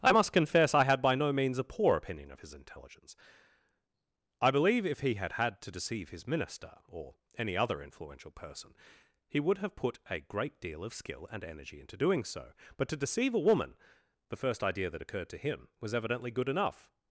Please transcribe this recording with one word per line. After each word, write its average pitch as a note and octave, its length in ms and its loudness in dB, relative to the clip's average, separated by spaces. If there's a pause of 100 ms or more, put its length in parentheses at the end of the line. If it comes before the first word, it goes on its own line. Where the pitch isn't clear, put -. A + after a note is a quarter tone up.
I F#3 80 6
must G#3 220 6
confess D#3+ 420 6
I C3+ 120 8
had C3+ 160 4
by C3 140 6
no C#3+ 160 2
means C3+ 260 2
a C3 60 0
poor E3 320 4
opinion D2 360 -6
of C2+ 100 -18
his D2 140 -16
intelligence. - 640 -18 (1300)
I B2+ 100 6
believe F#3+ 340 4
if D3 140 -2
he B2+ 160 2
had F#2+ 180 -6
had A#2 300 0
to G2+ 80 -12
deceive F2+ 400 -6
his E2 160 -12
minister - 500 -4 (100)
or D#2+ 280 -12 (220)
any G#2 200 -2
other G2+ 240 0
influential C#2+ 500 -14
person - 420 -16 (560)
he D3 120 -2
would F#3 160 0
have G3 180 -8
put - 240 -4 (100)
a E2+ 120 -4
great G#2 400 -6
deal E2 240 -8
of A#2+ 80 -8
skill D2 360 -12
and G#2+ 140 -10
energy D2+ 380 -14
into D2 160 -18
doing D#3+ 260 2
so; - 300 -12 (240)
but D3 100 0
to - 80 -4
deceive A3+ 400 0
a F3+ 40 4
woman, D3+ 360 4 (540)
the - 80 -8
first B2 260 -2
idea F#2+ 260 0
that D#2+ 120 -8
occurred F2+ 280 -8
to F2 80 -10
him C#3 300 -6 (140)
was G#2+ 120 -4
evidently A#2+ 380 -4
good B2 160 -2
enough. E3 440 -2 (200)